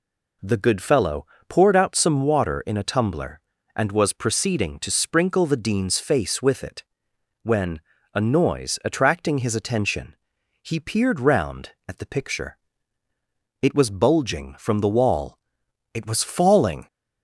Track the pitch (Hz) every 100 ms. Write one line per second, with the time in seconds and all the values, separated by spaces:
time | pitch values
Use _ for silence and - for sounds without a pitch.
0 | _ _ _ _ 98 113 120 101 - 143
1 | 87 73 - _ _ - 196 185 190 -
2 | 180 143 139 151 110 71 - 104 98 135
3 | 110 78 65 - _ _ _ - 107 104
4 | 104 - 113 - 196 175 82 71 - -
5 | - 165 185 185 165 139 107 101 95 -
6 | - 143 87 - 131 131 - - _ _
7 | _ _ _ _ 110 110 90 80 _ _
8 | _ 104 110 151 147 65 65 - 110 -
9 | 135 170 - 143 120 110 - 117 104 -
10 | 60 _ _ _ _ _ - 160 - 214
11 | 254 175 127 123 73 65 67 _ - -
12 | - 139 - - 69 _ _ _ _ _
13 | _ _ _ _ _ _ 139 143 120 95
14 | 117 165 113 82 69 71 - 104 104 110
15 | 127 80 69 _ _ _ _ _ _ 120
16 | 107 113 - - 180 202 107 69 - _
17 | _ _